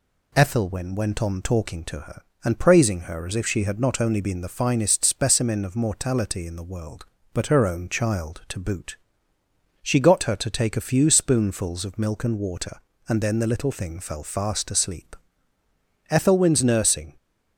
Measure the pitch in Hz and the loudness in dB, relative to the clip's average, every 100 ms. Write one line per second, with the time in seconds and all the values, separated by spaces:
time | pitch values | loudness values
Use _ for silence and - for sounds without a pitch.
0 | _ _ _ - 143 127 92 92 90 95 | _ _ _ 2 2 2 -2 -4 -6 -2
1 | 107 101 107 95 - 117 - 85 80 76 | -2 0 -2 -2 0 0 0 -10 -10 -12
2 | - - _ _ 117 117 170 180 113 87 | -14 -18 _ _ -4 2 6 8 6 0
3 | 90 85 87 110 - 110 101 101 131 - | -8 -10 -4 -4 -2 -2 -2 0 -2 0
4 | 117 107 95 90 87 - 123 120 104 - | 0 0 -2 -4 -8 -2 0 0 0 2
5 | - - 131 - 120 107 95 110 113 98 | 0 0 0 2 0 -2 -4 -4 -4 -4
6 | 127 127 104 98 85 85 85 90 78 131 | -4 -2 -2 -6 -8 -12 -10 -10 -12 -16
7 | - _ _ - - 147 98 85 87 - | -20 _ _ -6 2 2 2 -2 -6 -4
8 | 117 98 78 85 - 98 92 95 - - | -2 -2 -6 -14 -12 -8 -4 -6 -8 -20
9 | _ _ _ _ _ _ _ _ - 151 | _ _ _ _ _ _ _ _ 0 6
10 | 147 180 - 117 - - 113 110 - 127 | 6 6 2 -2 -4 -2 -2 -2 0 2
11 | 151 - - 123 104 - 90 87 98 101 | 4 4 4 2 2 -2 -6 -6 -8 -4
12 | 107 107 120 107 101 87 - - _ _ | -4 -2 -2 -2 -4 -6 -10 -12 _ _
13 | - 113 107 113 113 117 139 - 90 82 | -2 0 2 0 0 0 -2 -4 -8 -8
14 | - 76 - 98 104 101 - 98 - 85 | -10 -10 -6 -4 -2 -4 -2 -2 -2 -6
15 | _ - _ _ _ _ _ _ _ _ | _ -20 _ _ _ _ _ _ _ _
16 | _ 156 - 185 180 151 127 113 104 - | _ 2 4 6 6 4 4 4 2 -2
17 | 73 _ _ _ _ | -6 _ _ _ _